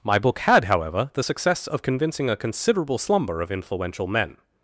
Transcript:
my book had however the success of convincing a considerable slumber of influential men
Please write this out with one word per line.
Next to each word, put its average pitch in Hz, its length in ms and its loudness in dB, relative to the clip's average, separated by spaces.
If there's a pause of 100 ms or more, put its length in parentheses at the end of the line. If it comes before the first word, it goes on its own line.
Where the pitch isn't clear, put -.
my 104 140 4
book 120 220 0
had 208 260 6
however 92 480 0
the 135 100 -2
success - 460 -2
of 147 140 -4
convincing 135 480 -2
a 107 60 0
considerable 139 600 0
slumber 101 440 0
of 85 100 -4
influential 92 560 -4
men 104 300 -2 (260)